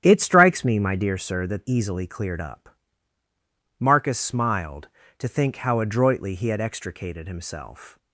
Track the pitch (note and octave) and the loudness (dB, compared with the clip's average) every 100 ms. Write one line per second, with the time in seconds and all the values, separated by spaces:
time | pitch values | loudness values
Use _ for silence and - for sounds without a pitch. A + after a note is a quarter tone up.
0 | E3+ G3+ - F3+ F3+ - B2+ G#2+ G2 F#2+ | 6 6 6 8 8 6 0 2 0 0
1 | G2+ F#2+ - F#2 F2+ G2 - B2 G2+ F2+ | 0 -2 -4 -4 -2 -4 -2 -2 -2 -4
2 | F2+ - G2 E2+ D#2 - - _ _ _ | -6 -6 -6 -4 -8 -12 -20 _ _ _
3 | _ _ _ _ _ _ _ _ B2+ C#3+ | _ _ _ _ _ _ _ _ 2 2
4 | C#3+ A#2 - A#2+ A#2 G2+ D#2 C#2+ - _ | 2 -6 -4 -2 -2 -2 -6 -12 -18 _
5 | - _ B2+ - C#3 - B2+ A#2 G#2+ A2+ | -20 _ -6 -2 -2 -2 -2 -2 0 2
6 | C3 B2+ G2 F2+ A2+ G#2+ A2 - F#2 - | 2 2 -4 -4 -4 -2 -4 -6 -12 -8
7 | F#2 E2 E2+ F2 - D#2+ A#1 - - - | -10 -8 -10 -10 -10 -12 -14 -18 -20 -20
8 | _ | _